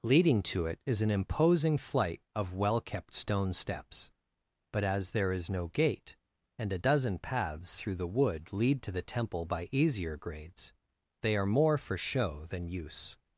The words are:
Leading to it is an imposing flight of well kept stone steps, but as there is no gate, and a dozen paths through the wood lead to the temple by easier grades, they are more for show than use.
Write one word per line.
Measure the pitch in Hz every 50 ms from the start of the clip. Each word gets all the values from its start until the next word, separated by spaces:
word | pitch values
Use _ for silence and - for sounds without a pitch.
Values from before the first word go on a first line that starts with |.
| -
Leading | 113 131 160 180 170 123 104
to | 95 - - 98 82
it | 80 - - _
is | 139 123 95 110
an | 107
imposing | 104 98 95 - - - 156 170 175 160 143 160 151
flight | 143 - - - 135 - 87 - - _ _ _
of | 110 101 90 90
well | 92 104 104 113 117
kept | - - - 95 - - -
stone | - - - 104 101 98 95 90
steps, | - - - 90 73 - _ - - - - _ _ _ _ _ _ _ _ _ _ _ _
but | - 110 98
as | 95 98 98 95 -
there | - 113 98 92
is | 92 92 85
no | - 92 90 87
gate, | 85 _ - 160 147 104 - _ - - _ _ _ _ _ _ _ _
and | - 113 101 95
a |
dozen | 87 - 127 147 147 131 117 95 -
paths | - - 131 123 98 80 76 80 87 - -
through | - - 107 95
the | 87 90
wood | 85 95 123 139 113 82 78 82 - -
lead | 98 117 131 143 127
to | - - 92
the | 90 -
temple | - - 120 117 104 - 85 85
by | 85 90 82 87 - -
easier | 131 156 165 120 101 87 80 76
grades, | 73 - 85 78 78 76 85 - - - - _ _ _ _ _ _ _ _ _ _
they | - 110 107
are | 101 98
more | 98 107 131 156 156 151
for | 143 - - 98
show | - - - - 135 113 85 73 73 80
than | - 95 90 87 85
use. | 87 90 78 71 - - - - - _ _ _ _